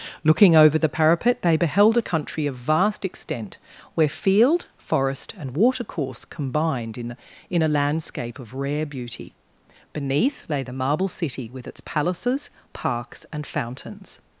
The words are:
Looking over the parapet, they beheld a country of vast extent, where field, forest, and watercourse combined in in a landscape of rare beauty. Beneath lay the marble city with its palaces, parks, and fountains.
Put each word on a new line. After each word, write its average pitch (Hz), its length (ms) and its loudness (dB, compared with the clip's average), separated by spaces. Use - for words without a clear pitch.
Looking 165 320 6
over 156 220 8
the 151 120 2
parapet, 170 520 2
they 165 160 2
beheld 202 400 4
a 233 40 2
country 151 460 -2
of 135 80 -4
vast 156 500 0
extent, - 520 -8
where 156 140 4
field, 226 680 2
forest, - 640 -2
and 135 180 -6
watercourse 185 720 0
combined 135 720 -2
in 120 180 -6
in 175 120 0
a 160 60 2
landscape 147 720 -2
of 120 160 -12
rare 143 300 -2
beauty. 131 500 -10
Beneath 147 560 0
lay 139 140 0
the 120 100 -6
marble 143 340 0
city 135 420 -4
with 127 180 -10
its - 160 -12
palaces, 180 680 -2
parks, - 580 -4
and 151 140 -4
fountains. - 760 -8